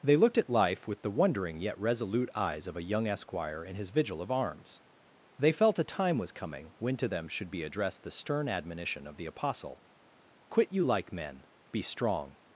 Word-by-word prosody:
They 145 +1 +8
looked 230 +6 +7
at 220 - +2
life 110 -6 +3
with 105 - -5
the 105 - -1
wondering 100 - +2
yet 85 - -3
resolute 115 +2 +1
eyes - - -1
of - - -7
a 85 - -5
young 105 +5 0
esquire 80 -5 -2
in 95 +2 -10
his 100 -2 -6
vigil 155 +6 +1
of - - -6
arms. 130 0 -2 0.6
They 150 +3 +6
felt 215 +6 +5
a 165 - +4
time 180 -2 +1
was - - -1
coming 80 - -10
when 125 +3 -1
to 125 +1 +1
them 85 -6 -4
should 90 +2 -5
be 90 - -4
addressed 75 -1 -2
the - - -9
stern 145 -1 0
admonition 85 -6 -4
of 75 0 -13
the - - -8
Apostle, - - -3 0.7
"Quit 230 - +4
you 190 -2 +3
like - - +1
men; 65 -4 -8 0.3
be - - -2
strong." - - -1
110 Hz, 205 wpm, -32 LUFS, -, 0.7 s, They